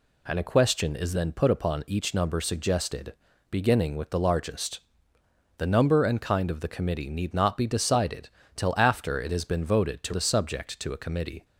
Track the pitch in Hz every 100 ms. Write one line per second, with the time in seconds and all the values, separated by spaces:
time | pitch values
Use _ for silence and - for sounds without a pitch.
0 | _ _ - 85 - 131 123 - 80 73
1 | 87 90 82 - 139 98 87 76 - 101
2 | - 98 85 80 - 82 95 90 - -
3 | - - _ _ _ 98 92 113 80 73
4 | 78 87 90 85 80 - - - _ _
5 | _ _ _ _ _ - 87 107 139 151
6 | 110 120 - 98 92 76 - - 90 80
7 | 73 80 87 92 101 - 113 117 - 123
8 | 98 - - _ _ - 95 92 113 -
9 | 73 69 67 87 - 85 78 107 82 -
10 | - 90 - 113 80 69 - - - 67
11 | - 85 82 - _